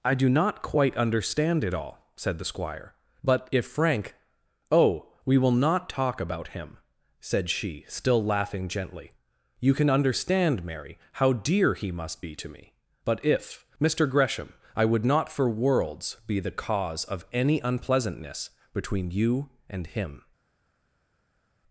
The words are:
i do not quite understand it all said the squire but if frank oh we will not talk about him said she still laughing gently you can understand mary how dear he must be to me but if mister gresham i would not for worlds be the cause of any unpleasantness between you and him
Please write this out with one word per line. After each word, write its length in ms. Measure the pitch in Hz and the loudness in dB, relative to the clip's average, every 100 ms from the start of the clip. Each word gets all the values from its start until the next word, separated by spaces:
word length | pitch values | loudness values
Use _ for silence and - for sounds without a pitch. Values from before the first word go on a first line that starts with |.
i 120 | 123 | 0
do 140 | 135 131 | 4 4
not 320 | 135 196 - | 6 2 -2
quite 360 | - 147 139 - | -2 2 2 2
understand 640 | 117 110 - - 156 165 | 0 0 0 0 2 2
it 120 | 101 | 0
all 360 | 87 73 - _ | -2 -6 -12 _
said 240 | - 104 85 | -6 -4 -4
the 60 | |
squire 500 | 87 - 82 76 - _ _ _ | -6 -6 -8 -8 -14 _ _ _
but 240 | 131 127 - | 0 0 2
if 160 | 127 - | -2 -2
frank 480 | - 165 120 98 - _ _ _ _ _ | 0 0 0 -4 -14 _ _ _ _ _
oh 400 | 165 135 80 - _ - | 6 6 2 -8 _ 2
we 100 | 131 | 4
will 160 | 127 | 6
not 380 | 120 143 180 180 | 4 2 0 -4
talk 320 | - 131 - | -4 -4 -2
about 340 | 85 85 - 90 | -6 -6 -6 -10
him 220 | 76 - _ _ _ _ | -12 -16 _ _ _ _
said 300 | - 104 87 | -2 -2 0
she 340 | - 98 73 - | -4 -6 -8 -12
still 380 | - 131 120 | -4 2 2
laughing 460 | 104 101 101 98 92 | 2 0 -2 -4 -4
gently 420 | 101 92 87 73 _ _ _ _ _ | -4 -6 -12 -16 _ _ _ _ _
you 140 | 127 | 2
can 160 | 135 147 | 4 4
understand 760 | 135 135 - - 190 175 107 | 4 2 0 0 2 2 0
mary 340 | 85 80 71 - _ | -4 -10 -14 -18 _
how 200 | - 135 | 0 2
dear 400 | 123 98 196 165 | 2 2 2 2
he 180 | 95 98 | 0 -4
must 320 | 85 80 - | -6 -8 -10
be 140 | 85 76 | -12 -10
to 140 | 76 | -14
me 260 | 73 - _ _ _ - | -14 -20 _ _ _ -2
but 180 | 113 | 0
if 400 | 151 139 - - _ _ | 2 0 -2 -20 _ _
mister 260 | 160 - 147 | 0 2 2
gresham 460 | 135 131 - - - _ - | 2 2 -2 -10 -16 _ 0
i 80 | |
would 220 | 113 113 120 | 2 4 2
not 260 | 147 - | 0 0
for 160 | - 127 | 0 0
worlds 680 | 110 131 127 78 76 - - - | 2 2 2 0 -6 -12 -12 -4
be 140 | 101 | -4
the 120 | 90 | -2
cause 540 | - - 104 90 80 - | -6 -2 -2 -2 -6 -6
of 180 | 92 - | -8 -6
any 280 | 123 131 156 | 0 2 2
unpleasantness 880 | 123 127 - 131 113 67 73 - - _ _ | 0 -4 0 0 0 -6 -12 -12 -14 _ _
between 380 | 101 - 101 90 | -8 -2 -2 -2
you 360 | 95 117 127 143 _ _ | 0 0 0 -4 _ _
and 160 | 92 80 | -10 -6
him 400 | 110 87 71 _ _ _ _ _ _ _ _ _ _ _ _ _ _ _ | -6 -6 -10 _ _ _ _ _ _ _ _ _ _ _ _ _ _ _